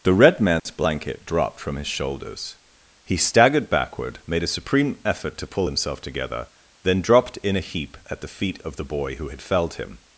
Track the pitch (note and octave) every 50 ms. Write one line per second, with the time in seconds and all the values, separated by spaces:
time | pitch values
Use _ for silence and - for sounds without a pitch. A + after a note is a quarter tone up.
0 | _ F#2+ F#2 G2 B2+ E3 F3+ - A2 F#2 E2 E2 - - - - D#2 E2 D#2 D2
1 | - - - - - - E2 E2 C#2+ G#1 - - - - C#2 C#2+ C#2+ - - -
2 | C#2 C2+ C#2 B1+ - G#1 - - - - - _ _ _ _ _ _ _ _ _
3 | _ - - - - - - A2+ A#2 C3+ D3 D3+ A2+ - - D2 B1 - - -
4 | B1 B1 A#1 - - - E2 E2 E2+ - - - - - - C#3 C#3+ C#3+ - -
5 | - G#2+ F#2 - - D#2 - - - - - G2 F#2 D2+ C#2 - - D2+ C#2 -
6 | - D2 B1+ C2+ C2 B1+ A#1+ A#1 A#1 - _ _ _ _ _ _ - F#2 F#2 F#2+
7 | E2+ - A#2 B2 B2 - - - - G2+ G2 F#2+ E2+ - - E2+ D2 C2+ - -
8 | - - D2 - - C#2+ - - G2+ F#2+ - - - D#2+ C#2 - D#2 C2+ D2 C#2+
9 | C#2 C2+ C2+ - D#2 C#2 C#2+ C2+ - - G2 F2+ E2+ D#2+ - - - G1+ - -
10 | _ _ _